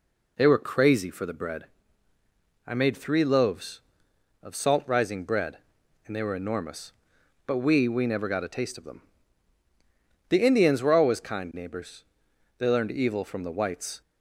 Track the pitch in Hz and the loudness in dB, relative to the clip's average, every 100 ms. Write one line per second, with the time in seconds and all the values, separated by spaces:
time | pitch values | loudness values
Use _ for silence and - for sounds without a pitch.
0 | _ _ _ - 143 143 - - 139 127 | _ _ _ 4 4 4 2 4 4 4
1 | 90 - 87 80 85 80 - _ _ _ | 0 -8 -10 -8 -8 -8 -12 _ _ _
2 | _ _ _ _ _ _ - 120 135 120 | _ _ _ _ _ _ -8 0 0 -2
3 | - 160 147 135 117 82 - - _ _ | -2 0 2 4 2 -2 -12 -18 _ _
4 | _ _ _ _ - - 143 143 - 123 | _ _ _ _ -16 -4 0 0 0 -2
5 | 107 98 87 110 80 - _ _ _ _ | 0 -6 -4 -4 -4 -10 _ _ _ _
6 | - 107 107 92 98 110 80 73 - _ | -12 -6 -4 -4 -4 -6 -6 -14 -18 _
7 | _ _ _ _ - 131 131 156 120 117 | _ _ _ _ -6 -2 2 2 2 0
8 | 123 107 101 95 87 - 120 - - - | -2 -2 -2 -4 -4 -6 -8 -8 -18 -20
9 | _ _ _ _ _ _ _ _ _ _ | _ _ _ _ _ _ _ _ _ _
10 | _ _ _ 180 247 247 170 135 135 165 | _ _ _ 2 4 6 4 4 4 4
11 | 143 113 - 101 90 87 87 90 87 - | 4 2 -4 -8 -8 -10 -10 -12 -12 -20
12 | _ _ _ _ _ _ 123 120 110 - | _ _ _ _ _ _ 0 0 0 0
13 | 123 107 92 98 87 82 104 87 - - | 0 0 -6 -8 -6 -4 -4 -4 -10 -14
14 | _ _ | _ _